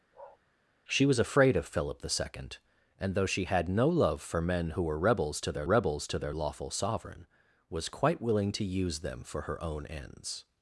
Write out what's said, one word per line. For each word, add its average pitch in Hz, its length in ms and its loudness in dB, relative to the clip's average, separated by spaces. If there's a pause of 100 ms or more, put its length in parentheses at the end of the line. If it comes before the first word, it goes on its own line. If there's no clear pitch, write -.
(880)
She - 160 2
was 135 140 4
afraid 131 380 6
of 80 100 -2
Philip 73 340 -4
the - 80 -8
Second - 500 -6 (400)
and, 95 140 -2
though 95 140 2
she 95 180 0
had 87 240 2
no 110 180 4
love 104 360 2
for - 180 -2
men 85 300 0
who 95 100 -2
were 78 160 0
rebels 82 420 2
to - 120 -4
their 76 160 -4
rebels 80 420 2
to - 120 -4
their 73 160 -4
lawful 73 360 -4
sovereign, 101 560 -4 (440)
was 85 180 -4
quite - 340 0
willing 104 300 2
to 104 140 -4
use 92 340 0
them 64 240 -6
for - 200 -6
her - 200 -6
own 76 240 -4
ends. - 560 -10 (200)